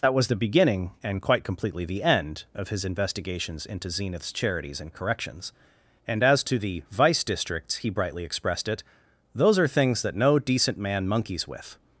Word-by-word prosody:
That 130 -1 +4
was 130 -3 +4
the 120 - +1
beginning 110 - +3
and 100 -3 -3
quite - - +3
completely 95 -2 -5
the 95 +4 -5
end 75 -4 +2
of - - -7
his 100 -3 -3
investigations 95 -4 -4
into 95 -3 -8
Zenith's 90 -3 -4
charities 70 0 -3
and 75 +2 -13
corrections; - - -5 0.5
and 115 0 -1
as 135 +1 +7
to 130 -2 +1
the 95 -7 -5
"vice - - +4
districts" - - -3
he - - -4
brightly 85 0 -3
expressed 85 - -3
it, - - -3 0.5
"Those 210 -2 +5
are 170 - +5
things 130 -5 +2
that - - -4
no 140 +8 +5
decent 130 -6 +2
man 100 -1 -2
monkeys 105 -4 -2
with. - - -13
100 Hz, 180 wpm, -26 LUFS, 90-125 Hz, 0.5 s, as